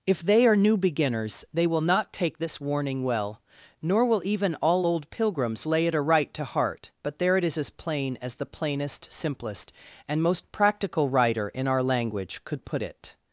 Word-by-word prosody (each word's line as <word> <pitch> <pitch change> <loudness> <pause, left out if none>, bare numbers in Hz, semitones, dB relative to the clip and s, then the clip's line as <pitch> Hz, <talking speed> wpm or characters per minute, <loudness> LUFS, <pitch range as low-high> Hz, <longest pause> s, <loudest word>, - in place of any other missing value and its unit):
If 190 -3 +2
they 220 +7 +6
are 220 - +7
new 210 +2 +5
beginners 140 - -1
they 170 +2 +3
will 165 -1 +1
not 180 +6 +2
take 165 -4 -2
this 165 -1 -5
warning 140 -2 -2
well, 110 -4 -2 0.4
nor 200 +9 +3
will 225 -4 +3
even 200 -4 0
all 175 +4 +2
old 165 -3 -1
pilgrims 140 - -1
lay 160 +1 +2
it 165 - 0
aright 155 0 +3
to 150 - -4
heart; 120 - -2
but 145 0 -6
there 180 +1 +4
it 190 - +1
is 165 -2 -1
as 150 - -2
plain 140 -6 -4
as 125 -1 -7
the - - -5
plainest, 145 -2 -5
simplest, 120 - -6 0.3
and 150 +2 0
most 175 +1 0
practical 200 -8 +2
writer 115 -5 +2
in 130 +4 -4
our 130 -1 +2
language 115 -7 -2
could - - -7
put - - -4
it. - - -9
155 Hz, 195 wpm, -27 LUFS, 130-180 Hz, 0.4 s, are